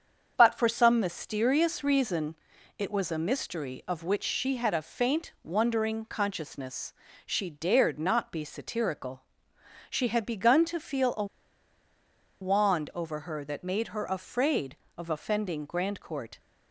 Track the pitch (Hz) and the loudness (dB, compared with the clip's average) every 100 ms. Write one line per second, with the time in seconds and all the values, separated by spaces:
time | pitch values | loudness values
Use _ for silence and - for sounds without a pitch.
0 | _ _ _ - 233 - 233 - 233 240 | _ _ _ 6 6 8 0 6 6 6
1 | 180 - - 208 233 285 330 - 285 277 | 0 -4 -6 0 2 4 2 0 2 2
2 | 254 170 156 165 _ - - - 208 202 | 2 -2 -2 -8 _ -20 -20 -8 -2 -2
3 | 180 160 170 277 - 170 139 131 - 165 | -2 -2 0 -2 -4 -6 -6 -8 -6 -6
4 | 165 196 - - 262 254 233 165 - - | -2 -2 -2 -4 -4 -2 0 -2 -6 -2
5 | 247 311 - _ - 185 233 226 220 220 | 0 0 -4 _ -4 0 2 2 0 -4
6 | 220 - 202 190 151 - 131 - - _ | -8 -2 -2 -2 -8 -8 -8 -8 -12 _
7 | - - - - 185 147 170 247 196 139 | -20 -20 -6 -6 -6 -4 2 4 4 0
8 | 165 226 - 165 147 - - 226 214 147 | 0 0 -2 -8 -8 -10 -6 -4 -2 -4
9 | 127 131 _ _ _ _ - - - - | -8 -10 _ _ _ _ -20 -20 -10 -2
10 | 240 233 214 214 233 294 330 349 - 269 | 0 0 -2 2 4 6 4 -2 -4 0
11 | 254 - 202 _ _ _ _ _ _ _ | 0 0 -6 _ _ _ _ _ _ _
12 | _ _ _ _ 185 202 208 170 151 - | _ _ _ _ 0 2 4 2 0 -6
13 | 160 151 160 151 143 147 180 196 208 208 | -4 -6 -4 -6 -6 -6 -2 -2 -2 -4
14 | - 185 - - 285 262 135 - _ - | -4 -4 -2 0 2 2 -2 -10 _ -10
15 | 165 156 - 208 196 151 147 175 190 202 | -4 -4 0 0 0 -2 -2 -2 -2 -4
16 | - 151 - - _ _ _ | -6 -8 -8 -14 _ _ _